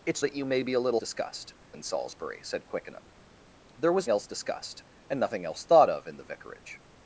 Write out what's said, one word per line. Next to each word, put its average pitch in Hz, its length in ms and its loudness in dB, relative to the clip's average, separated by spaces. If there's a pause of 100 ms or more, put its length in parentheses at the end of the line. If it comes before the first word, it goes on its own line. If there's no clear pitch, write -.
"It's - 180 -2
that 147 140 0
you 143 100 -4
may 131 200 2
be 123 100 -2
a 123 80 4
little 117 200 2
discussed - 580 -4 (160)
in 78 120 -16
Salisbury," 64 600 -6
said - 220 -6
Quickenham. - 400 -10 (720)
There 156 160 2
was 185 160 0
else 104 160 2
discussed - 580 -8 (240)
and 139 120 -4
nothing 101 260 0
else 80 200 -8
thought 147 260 8
of 73 160 -4
in 76 100 -12
the 67 80 -16
Vicarage. - 560 -14 (240)